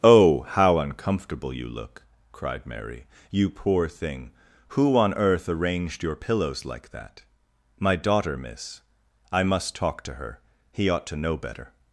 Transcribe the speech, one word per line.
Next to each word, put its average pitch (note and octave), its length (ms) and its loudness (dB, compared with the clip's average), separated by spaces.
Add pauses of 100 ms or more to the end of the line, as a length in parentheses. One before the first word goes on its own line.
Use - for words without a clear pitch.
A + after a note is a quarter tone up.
"Oh, G2 380 8
how F#2 380 2
uncomfortable C#2+ 720 -6
you A#1+ 160 -12
look!" A1+ 360 -14 (260)
cried B1+ 340 -10
Mary. A1+ 400 -14 (240)
"You G2 220 2
poor F2+ 360 0
thing! C2+ 440 -10 (380)
Who C3+ 280 2
on G#2 160 4
earth G2 340 0
arranged F2 540 -4
your D#2 140 -4
pillows D#2+ 500 -4
like A#1+ 280 -14
that?" G#1+ 320 -18 (540)
"My F#2+ 180 2
daughter, F2 420 0
miss." A#1+ 440 -16 (520)
"I F#2 100 2
must F#2+ 320 0
talk - 300 -4
to B1+ 100 -10
her; A#1+ 240 -12 (320)
he G2+ 180 -2
ought E2+ 180 0
to D#2 100 -10
know D#2+ 200 -2
better." A#1 360 -14 (200)